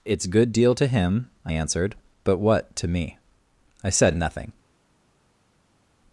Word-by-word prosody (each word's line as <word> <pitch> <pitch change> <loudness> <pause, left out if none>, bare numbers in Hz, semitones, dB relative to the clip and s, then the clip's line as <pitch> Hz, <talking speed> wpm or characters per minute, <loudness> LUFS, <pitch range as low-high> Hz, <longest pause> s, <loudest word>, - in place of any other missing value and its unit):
"It's 105 -1 -2
good 110 +6 +3
deal 120 +3 +5
to 145 +4 +2
him," 110 -1 0 0.2
I 80 - -5
answered. 80 -1 -2 0.3
"But 95 -2 +2
what 110 +1 +1
to 95 - -4
me?" 85 -3 -4 0.7
I - - -2
said - - +4
nothing. 80 -2 -5
100 Hz, 135 wpm, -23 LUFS, 85-115 Hz, 0.7 s, deal